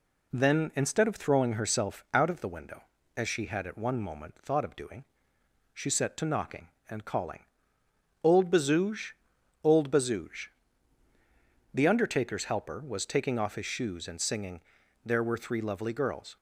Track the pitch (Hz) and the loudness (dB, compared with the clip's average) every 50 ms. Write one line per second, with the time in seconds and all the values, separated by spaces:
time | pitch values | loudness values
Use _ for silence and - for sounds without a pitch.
0 | _ _ _ _ _ _ - 123 131 139 147 160 160 - - 135 139 - - - | _ _ _ _ _ _ -2 2 4 4 4 4 0 0 -2 -2 -2 0 2 2
1 | 220 - 101 - - - 139 135 131 120 113 107 110 - - 127 104 98 - - | 2 2 0 -4 2 4 4 4 4 2 0 -2 -2 -2 0 0 0 -2 -4 -10
2 | - _ - 123 151 175 175 - - 98 85 82 71 - - - - _ _ _ | -8 _ 2 2 2 2 0 -6 -8 -8 -8 -10 -12 -14 -18 -18 -20 _ _ _
3 | _ _ _ 127 117 - - - 110 - 107 101 90 90 85 113 104 120 131 120 | _ _ _ -4 -4 -4 -4 -6 -6 -4 -6 -6 -6 -8 -8 -4 -4 -2 -2 -2
4 | 104 87 78 76 78 - - _ _ - 139 147 - 80 - - 73 76 - 120 | -4 -6 -8 -10 -12 -16 -18 _ _ -2 -2 0 -2 -2 -10 -12 -14 -12 -12 -16
5 | 139 _ _ _ _ _ _ _ _ _ _ _ _ _ _ - - 143 - - | -16 _ _ _ _ _ _ _ _ _ _ _ _ _ _ -8 -4 -2 0 0
6 | - 196 - - 160 160 147 110 85 - - - 85 _ _ _ _ - 110 107 | 0 -2 -2 -4 -2 0 0 -2 -2 -4 -10 -16 -16 _ _ _ _ -12 -12 -10
7 | - - - 113 90 80 - - _ _ _ _ _ _ _ _ _ _ _ _ | -8 -2 -2 -2 -2 -2 -10 -14 _ _ _ _ _ _ _ _ _ _ _ _
8 | _ _ _ _ - 156 175 185 190 175 185 175 143 139 151 170 190 208 220 214 | _ _ _ _ 6 8 8 8 6 6 4 4 4 4 4 4 2 0 -2 -6
9 | - - - _ _ _ _ _ _ _ _ _ - 156 156 160 151 139 139 143 | -10 -12 -14 _ _ _ _ _ _ _ _ _ 4 6 6 6 6 4 2 2
10 | 127 127 113 92 78 - - - - - _ _ _ _ _ _ _ _ _ _ | 2 2 -2 -2 -2 -8 -12 -14 -14 -14 _ _ _ _ _ _ _ _ _ _
11 | _ _ _ _ _ _ _ _ _ _ _ _ _ _ - 131 139 165 214 233 | _ _ _ _ _ _ _ _ _ _ _ _ _ _ 0 2 4 4 4 4
12 | 214 - - 139 120 - 107 95 - - 113 104 - - 76 104 151 143 110 98 | 2 0 0 -2 -2 0 -4 -6 -2 -2 -2 -2 -2 -6 -10 -10 -8 -6 -6 -6
13 | - - - 143 - 139 127 117 107 104 - 113 101 - - - 131 107 90 85 | -6 0 0 0 0 0 0 0 -2 -2 -4 -8 -8 -8 -6 -4 -4 -4 -4 -6
14 | - - 82 85 - - 120 107 101 92 90 82 _ _ _ _ _ _ _ _ | -10 -12 -6 -4 -4 -2 -2 -4 -6 -8 -10 -12 _ _ _ _ _ _ _ _
15 | _ 110 120 117 117 117 117 113 - - 123 113 110 107 98 92 110 117 117 113 | _ 0 0 0 2 0 -2 -2 -2 -4 -4 -2 -2 -4 -4 -4 -4 -6 -2 -2
16 | 120 117 78 73 - - - _ | -2 -2 -2 -6 -12 -18 -20 _